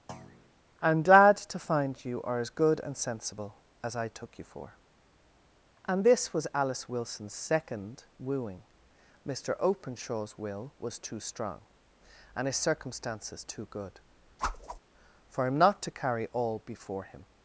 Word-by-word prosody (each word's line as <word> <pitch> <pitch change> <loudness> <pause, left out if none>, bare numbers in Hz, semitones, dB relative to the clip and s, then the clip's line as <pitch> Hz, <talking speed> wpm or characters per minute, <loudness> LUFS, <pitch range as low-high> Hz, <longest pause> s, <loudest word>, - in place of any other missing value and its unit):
I 160 - +4
am 160 0 +3
glad 195 +4 +11
to 200 -1 -8
find 145 -7 -1
you 125 -1 -5
are 120 0 -3
as 120 0 -4
good 155 0 +3
and 145 - -8
sensible 105 -4 -6 0.2
as 120 0 -5
I 115 -1 -3
took - - -16
you - - -12
for.' - - -16 1.1
And 190 +1 +1
this 240 -4 +6
was 160 -1 -1
Alice 135 -1 -1
Wilson's 115 -4 -7
second 125 -8 -3
wooing. 130 -9 -6 0.6
Mister 140 0 -4
Openshaw's 125 - -3
will 105 +6 -9
was 115 -1 -7
too 115 - -9
strong, - - -7 0.7
and 125 - -2
his 135 - +1
circumstances 125 - -3
too - - -10
good, 100 -3 -11 1.3
for 130 - -1
him 130 +3 0
not 190 +4 +6
to 170 -3 -7
carry 120 -5 -1
all 115 -2 -2
before 100 -4 -10
him. - - -20
125 Hz, 145 wpm, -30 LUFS, 110-155 Hz, 1.3 s, glad